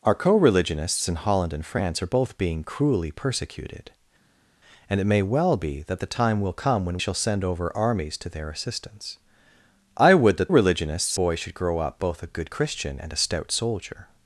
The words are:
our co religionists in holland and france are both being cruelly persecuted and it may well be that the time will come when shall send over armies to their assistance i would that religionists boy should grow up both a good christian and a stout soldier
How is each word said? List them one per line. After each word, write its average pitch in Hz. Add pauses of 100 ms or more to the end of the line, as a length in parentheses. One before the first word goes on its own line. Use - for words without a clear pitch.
our 104
co 190
religionists 90
in 90
holland 87
and 80
france 87
are 90
both 127
being 82
cruelly 104
persecuted - (960)
and 101
it 95
may 104
well 143
be 78
that 92
the -
time 110
will 95
come 110
when 87
shall 92
send 101
over 87
armies 104
to -
their 78
assistance - (800)
i 170
would 113
that 92
religionists 87
boy 87
should 82
grow 85
up 78
both 87
a 82
good 80
christian 71
and 78
a -
stout -
soldier - (180)